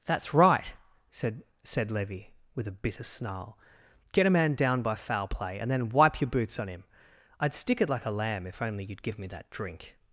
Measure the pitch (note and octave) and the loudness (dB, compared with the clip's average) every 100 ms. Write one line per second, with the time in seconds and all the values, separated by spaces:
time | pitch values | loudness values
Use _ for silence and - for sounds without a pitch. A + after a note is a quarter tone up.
0 | - E3 - C#3+ F#3 D#3+ - - _ _ | -2 -2 2 6 8 6 0 -16 _ _
1 | _ - B2 A2 - _ - - A2 G#2+ | _ -4 -4 -4 -16 _ -2 -2 0 -2
2 | G2+ F#2+ - - _ - G#2 F#2+ A2+ - | -4 -8 -14 -20 _ -8 -8 -4 -6 -2
3 | A2+ - A#2 F#2+ G2+ - _ - _ _ | -2 -2 -4 -6 -10 -16 _ -20 _ _
4 | _ - F#3+ F3+ D#3 C#3 C3 B2+ A2 G#2+ | _ 2 6 6 4 4 2 2 0 -4
5 | - A2 G2 - F#2+ G2 A2+ C3 A#2 B2+ | -4 -4 -2 -4 -4 -4 -2 0 2 6
6 | D3+ - C3 B2+ A2 - G2+ F2 - _ | 6 4 -2 0 -2 -4 -6 -10 -14 _
7 | - _ _ _ D3 - - B3 E3+ B2+ | -20 _ _ _ -2 -2 0 2 2 0
8 | A2+ G#2 A2 G#2 F2+ - A#2 G#2 G2 G2 | -2 -4 -2 -4 -8 -6 -6 -4 -8 -8
9 | - G#2 F#2+ F#2 - - F#2+ E2 - _ | -8 -8 -10 -12 -14 -10 -10 -10 -20 _
10 | _ | _